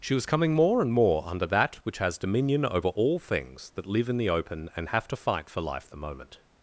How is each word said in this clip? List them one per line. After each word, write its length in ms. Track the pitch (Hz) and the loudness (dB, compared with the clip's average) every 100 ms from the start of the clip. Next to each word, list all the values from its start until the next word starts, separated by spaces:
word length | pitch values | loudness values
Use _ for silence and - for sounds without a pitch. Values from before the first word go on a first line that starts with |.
She 140 | - | 0
was 100 | 135 | -2
coming 300 | - 156 165 | 0 0 2
more 260 | 156 170 247 | 4 4 4
and 100 | 139 | 2
more 320 | 120 107 78 85 | 4 6 4 0
under 180 | 90 | -4
that 300 | 85 95 139 - | 2 2 2 -2
which 160 | 113 - | -8 -2
has 180 | 92 - | -2 -2
dominion 480 | 95 110 139 143 | -2 0 2 0
over 220 | 135 90 90 | 0 0 0
all 300 | 101 123 170 | 0 0 0
things 520 | - 90 64 65 - | -2 -4 -4 -16 -12
that 100 | - | -12
live 240 | 87 107 120 | -2 -2 0
in 80 | 123 | 0
the 120 | 107 | 0
open 420 | 82 - 80 80 | 0 -2 -8 -8
and 140 | - 82 | -8 -4
have 220 | 113 - | -4 -4
to 80 | 131 | -4
fight 320 | - 90 - | -2 -2 -4
for 120 | - | -6
life 280 | 80 67 - | -6 -8 -10
the 80 | - | -12
moment. 420 | 73 67 64 - _ _ | -10 -10 -16 -20 _ _